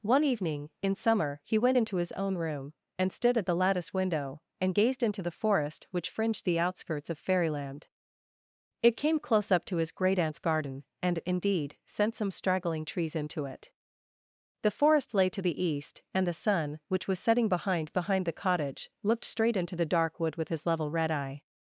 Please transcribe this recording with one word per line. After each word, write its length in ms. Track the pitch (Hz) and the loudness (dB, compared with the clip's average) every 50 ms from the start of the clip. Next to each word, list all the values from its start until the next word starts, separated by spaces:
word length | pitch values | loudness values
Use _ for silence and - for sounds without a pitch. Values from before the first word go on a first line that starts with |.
One 220 | - 202 247 285 311 | 2 4 4 4 4
evening, 480 | 285 254 226 190 160 151 143 147 147 _ _ | 2 2 0 0 -2 -2 -4 -6 -10 _ _
in 140 | - 196 196 | -2 -2 -2
summer, 460 | - - 226 226 208 160 143 143 - _ | 2 2 2 2 2 2 -2 -4 -8 _
he 160 | - 220 214 | 0 0 2
went 180 | 220 247 262 | 2 4 2
into 220 | 247 226 - 196 | 2 0 2 0
his 160 | 180 175 170 | -2 -2 -2
own 240 | - - 196 196 196 | -4 -4 -2 -2 -2
room, 360 | 175 165 160 151 143 135 147 - _ _ _ _ | -2 -2 -2 -4 -4 -6 -10 -14 _ _ _ _
and 140 | - 190 185 | -2 -2 -2
stood 260 | - - - 240 240 | -2 0 0 2 2
at 100 | 240 180 | 2 0
the 80 | - 170 | 0 0
lattice 380 | 175 185 190 190 180 170 - | 2 2 2 0 0 -4 -4
window, 480 | - 190 190 185 170 151 139 135 139 147 _ _ _ _ | -4 -2 -2 0 -2 -2 -4 -4 -8 -12 _ _ _ _
and 120 | 190 185 | -2 0
gazed 300 | 175 202 214 247 269 - | 2 4 2 2 2 2
into 200 | 247 214 202 - | 0 0 0 -2
the 140 | 165 175 - | -6 -6 -6
forest 520 | _ - 214 208 165 147 151 - - - _ | _ 0 2 2 2 2 -2 -4 -10 -12 _
which 180 | - 180 - - | -4 -4 -4 -4
fringed 360 | - - 220 226 214 - - | -4 -2 -2 0 0 0 0
the 140 | 180 170 165 | 0 0 2
outskirts 520 | 170 180 185 - - - 160 147 - - | 0 -2 -4 -6 -6 -4 -6 -4 -4 -6
of 80 | 160 - | -8 -6
Fairyland. 720 | - - 185 185 170 160 151 143 143 139 135 147 - _ _ _ _ _ _ _ _ _ _ _ _ _ _ _ _ _ _ _ | 0 0 2 2 2 0 0 -2 -4 -6 -10 -12 -14 _ _ _ _ _ _ _ _ _ _ _ _ _ _ _ _ _ _ _
It 140 | - 233 233 | 4 4 4
came 240 | - - 311 320 302 | 4 2 2 2 2
close 320 | - - 233 214 208 - | 2 2 2 2 4 4
up 140 | 190 175 _ | 2 2 _
to 120 | - 185 | -2 -2
his 140 | 165 165 156 | 0 -2 -2
great 260 | _ - 185 185 190 | _ 0 2 2 4
aunt's 220 | 180 165 156 - - | 2 0 0 -2 -2
garden, 460 | - 170 156 156 151 139 135 135 - _ _ _ | -2 0 0 0 -2 -4 -8 -10 -12 _ _ _
and, 160 | - 180 175 - _ | 0 0 0 0 _
indeed, 520 | 180 180 180 - 202 202 170 147 147 - _ _ | -2 -2 0 2 2 2 2 -2 -4 -8 _ _
sent 300 | - - - 208 226 - | -10 -2 0 0 0 0
some 160 | - 220 196 | -2 -4 -4
straggling 540 | - - - 190 185 185 - 175 160 156 156 | -4 -2 0 0 0 0 0 -2 -2 -2 -4
trees 320 | - - 180 165 156 - | -4 -2 -2 -2 -2 -2
into 280 | 156 147 151 - 160 143 | -4 -4 -4 -4 -6 -6
it. 280 | 135 127 - - - _ _ _ _ _ _ _ _ _ _ _ _ _ _ _ _ _ _ | -6 -8 -12 -16 -20 _ _ _ _ _ _ _ _ _ _ _ _ _ _ _ _ _ _
The 80 | - 214 | -2 -2
forest 440 | - - 285 302 311 294 - - - | 2 4 4 4 4 4 2 0 0
lay 140 | 202 190 185 | 2 2 2
to 120 | - - | 0 -2
the 180 | 170 180 - - | -2 -2 0 0
east, 420 | 180 170 147 143 147 - - - _ _ - | 0 0 0 -2 -6 -8 -14 -16 _ _ -2
and 100 | 190 190 | 0 0
the 80 | 175 | 0
sun, 460 | 170 - - 220 202 175 156 151 147 156 _ | -2 -2 -2 0 0 0 -2 -4 -6 -10 _
which 220 | _ 190 180 - - | _ -4 -2 0 -2
was 100 | 190 - | -4 0
setting 300 | - 233 226 233 233 202 | 2 2 2 4 4 2
behind 440 | 180 165 - 202 185 170 156 - | 0 0 0 0 0 0 -2 -2
behind 320 | _ 185 170 202 196 190 175 | _ -4 0 0 0 0 0
the 80 | 170 | -2
cottage, 580 | - - - 196 180 165 147 139 135 - - - _ _ | -4 -2 0 0 0 2 0 -4 -6 -8 -12 -14 _ _
looked 220 | - 202 233 226 - | 0 0 0 0 -2
straight 320 | - - - 220 233 220 | -6 -2 0 0 2 2
into 180 | 202 170 - 180 | 0 -2 -2 -2
the 100 | 160 170 | -2 0
dark 360 | 156 180 170 165 160 _ - | 2 2 2 2 0 _ -2
wood 160 | 165 160 151 | -2 -2 0
with 100 | 165 160 | -2 -4
his 180 | - 165 156 - | -2 -4 -2 0
level 260 | 175 165 156 156 147 | 0 0 0 0 -2
red 200 | 151 165 160 160 | 0 0 0 0
eye. 320 | 156 143 139 135 139 147 _ _ _ _ | 0 -2 -4 -6 -8 -10 _ _ _ _